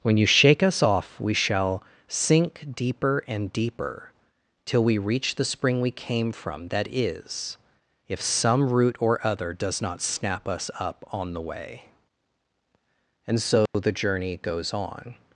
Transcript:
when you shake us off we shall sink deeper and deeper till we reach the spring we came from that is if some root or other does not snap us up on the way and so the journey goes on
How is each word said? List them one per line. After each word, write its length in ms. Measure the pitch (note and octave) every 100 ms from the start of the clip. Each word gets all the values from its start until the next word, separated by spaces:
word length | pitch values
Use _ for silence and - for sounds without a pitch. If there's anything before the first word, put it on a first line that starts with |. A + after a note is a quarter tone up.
when 160 | A#2 G#2+
you 80 |
shake 380 | G#2 - C#3 D3+
us 180 | F#3+ -
off 380 | A#2+ F#2+ - -
we 160 | G#2+
shall 480 | A2 - G2 F#2+ F#2+ - _ _
sink 580 | - - D#3+ E3+ - D3
deeper 480 | B2 B2 B2+ C3+ C#3 -
and 260 | G#2+ G2+
deeper 580 | - A#2 - C#2+ - - _ _ _ _ _
till 180 | - B2
we 140 | A2+ G#2+
reach 380 | G2+ B2+ -
the 100 | -
spring 340 | C#3 - C3+ B2
we 120 | B2
came 400 | - - A#2 A2+
from 380 | A2 - D2+ E2+
that 180 | G#2 G#2
is 720 | B2+ G#2+ D#2+ - - - - _ _ _ _ _
if 140 | F#2+
some 480 | - - A#2 B2 C3+
root 260 | B2 B2 -
or 260 | A2+ A#2
other 280 | A2 G2 F2
does 280 | E2+ G2 -
not 200 | F#2+ F2
snap 460 | - - G#2 F#2 -
us 240 | F2 - -
up 280 | F2+ - -
on 220 | G#2 F2+
the 80 | F2
way 440 | E2 D2+ - - - _ _ _ _ _ _ _ _ _ _ _ _ _ -
and 120 | A2+
so 400 | - A#2 G#2+ G#2
the 120 | G#2
journey 480 | G2 G#2 F#2+ F#2 F2
goes 320 | F2+ E2+ E2
on 420 | G#2 F#2+ - - - _